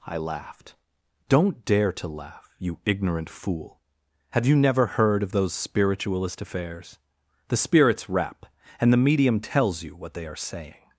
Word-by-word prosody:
I 85 - -6
laughed. 80 0 -9 0.5
"Don't 150 - +3
dare 105 -1 +2
to 90 - -8
laugh, 75 -2 -13
you 85 -2 -6
ignorant 95 -6 -1
fool. 80 0 -8 0.5
Have 120 0 0
you 145 +3 +5
never 130 -3 +4
heard 105 -2 +2
of 100 - -6
those 95 -4 0
spiritualist 95 -2 -1
affairs? 85 -4 -9 0.5
The - - 0
spirits - - +4
rap, - - -4 0.3
and 120 0 +5
the - - +6
medium 130 -3 +4
tells 105 - 0
you 80 - -13
what - - -13
they 85 -2 -8
are 75 -1 -11
saying. - - -9
100 Hz, 160 wpm, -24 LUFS, 85-120 Hz, 0.5 s, the